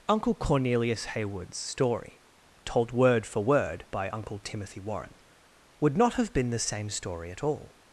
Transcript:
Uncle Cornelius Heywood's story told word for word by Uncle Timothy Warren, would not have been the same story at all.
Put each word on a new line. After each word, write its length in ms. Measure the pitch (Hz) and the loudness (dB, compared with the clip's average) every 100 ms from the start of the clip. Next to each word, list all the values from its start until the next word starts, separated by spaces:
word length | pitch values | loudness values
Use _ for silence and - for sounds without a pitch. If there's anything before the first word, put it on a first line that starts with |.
| - | 2
Uncle 260 | 214 240 | 2 2
Cornelius 680 | - - 139 127 120 117 113 | 0 2 4 4 2 2 -2
Heywood's 520 | - 113 104 98 87 - | -4 -4 -4 -6 -10 -10
story 640 | - - 131 113 - - _ _ _ _ | -10 0 0 0 -6 -20 _ _ _ _
told 260 | - 123 117 | -2 0 2
word 340 | 120 127 120 | 6 6 6
for 180 | 107 110 | 0 -2
word 420 | 104 143 87 87 - | 4 2 2 -6 -6
by 180 | 104 95 | -6 -4
Uncle 300 | 110 104 104 | -6 -8 -10
Timothy 400 | - 107 95 - | -8 -8 -10 -10
Warren, 360 | 98 98 - - _ _ _ _ _ _ | -6 -6 -8 -18 _ _ _ _ _ _
would 160 | 147 143 | 2 4
not 180 | 240 | 2
have 180 | 247 226 | 2 0
been 180 | 143 123 | 0 0
the 80 | 120 | -2
same 320 | - 104 104 | -4 -4 -6
story 400 | 104 104 85 85 | -6 -8 -8 -10
at 120 | 90 | -4
all. 320 | 143 139 - - _ | -2 -2 -8 -20 _